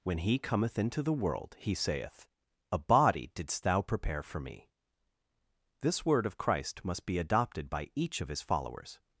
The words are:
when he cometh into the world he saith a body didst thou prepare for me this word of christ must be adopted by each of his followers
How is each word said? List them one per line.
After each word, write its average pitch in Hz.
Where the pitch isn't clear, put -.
when 87
he 107
cometh 110
into 117
the 156
world 87
he 98
saith -
a 82
body 113
didst -
thou 95
prepare 78
for -
me -
this 156
word 135
of 101
christ -
must 87
be 90
adopted 85
by 76
each 160
of 69
his 71
followers 64